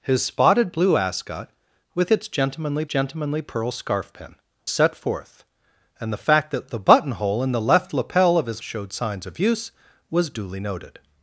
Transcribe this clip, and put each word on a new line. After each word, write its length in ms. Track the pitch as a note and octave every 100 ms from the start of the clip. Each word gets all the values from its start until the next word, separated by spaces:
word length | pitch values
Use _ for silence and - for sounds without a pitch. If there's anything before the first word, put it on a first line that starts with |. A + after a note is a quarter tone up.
His 240 | - C3
spotted 460 | - - C3+ G#3 F#3+
blue 260 | - F#3+ C#3
ascot, 540 | F#2 - - E2 A2+ _ _ _ _
with 180 | F3 F3+
its 160 | A3 -
gentlemanly 580 | - C3+ D3+ D#3 D3
gentlemanly 580 | D#3 C#3+ C3+ D#3+ D3 D#3
pearl 300 | D3+ A2+ A#2
scarfpin, 640 | - - G2+ - - D#2+ - _ _ -
set 260 | - D#3
forth, 500 | - C3+ F2+ - _ _ _ _ _ _ _
and 140 | A2
the 100 | G#2+
fact 280 | - D3+ -
that 180 | C3 -
the 100 | A2+
buttonhole 640 | G2+ C4 D3+ G2+ G#2 G#2+
in 100 | C3
the 80 | B2
left 340 | A2 F3 -
lapel 420 | C#3 - F#3 F#3 F3
of 100 | A#2
his 160 | G#2+
showed 300 | - A2+ G2+
signs 340 | - A2+ G2 F2+
of 140 | -
use 320 | G#3+ A3+ - _ _ _ _
was 180 | E3 D#3+
duly 300 | A#2 G2 F#2+
noted. 400 | G#2 F2+ C#2 - _ _